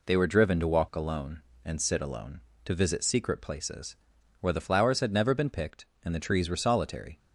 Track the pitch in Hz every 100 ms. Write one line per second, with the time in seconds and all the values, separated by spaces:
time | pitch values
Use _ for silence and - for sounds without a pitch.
0 | - 92 90 101 104 85 82 80 78 -
1 | 78 78 69 76 _ - 82 78 - 82
2 | 71 58 57 73 - _ - 87 92 82
3 | - 127 - - - 76 - - - -
4 | _ _ _ _ 92 78 - 95 117 131
5 | 120 101 110 135 147 - 73 - - _
6 | 92 82 - 95 85 87 120 120 78 64
7 | 53 - _